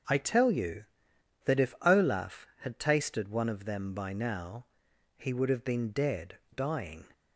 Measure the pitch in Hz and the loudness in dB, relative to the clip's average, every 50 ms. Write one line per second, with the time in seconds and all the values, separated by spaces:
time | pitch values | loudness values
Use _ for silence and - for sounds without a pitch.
0 | _ - 139 143 - - - 233 254 254 190 123 92 85 82 - - _ _ _ | _ 0 -2 0 0 2 4 4 4 4 4 2 -2 -2 -4 -8 -12 _ _ _
1 | _ _ _ _ _ _ _ _ _ - 135 131 131 - - - - 175 185 202 | _ _ _ _ _ _ _ _ _ 2 4 4 4 2 0 2 4 6 6 6
2 | 190 143 104 92 92 92 - - - - _ _ - 127 113 _ - 151 151 151 | 6 4 2 0 -2 -8 -12 -18 -20 -20 _ _ -10 -10 -10 _ 2 2 2 2
3 | - - - 117 101 98 104 117 113 113 107 98 98 110 104 101 98 98 95 101 | 2 -2 -4 -4 -4 -2 -2 -2 -2 -2 -4 -4 -6 -6 -4 -4 -4 -4 -4 -4
4 | 98 95 98 101 117 120 107 92 87 87 101 120 - _ _ _ _ _ _ _ | -6 -4 -4 -4 -4 -4 -4 -6 -6 -8 -12 -14 -16 _ _ _ _ _ _ _
5 | _ _ _ _ - 131 123 123 131 127 131 120 - 127 123 120 117 110 104 - | _ _ _ _ -6 -4 -2 0 0 0 0 0 0 -2 -2 0 -2 -2 -2 0
6 | 143 147 110 85 82 95 - - _ _ - - 131 147 160 135 95 - 80 78 | 0 0 -2 -4 -8 -12 -18 -20 _ _ -6 -4 -4 -2 -2 -4 -6 -8 -12 -16
7 | - _ _ _ _ _ _ | -18 _ _ _ _ _ _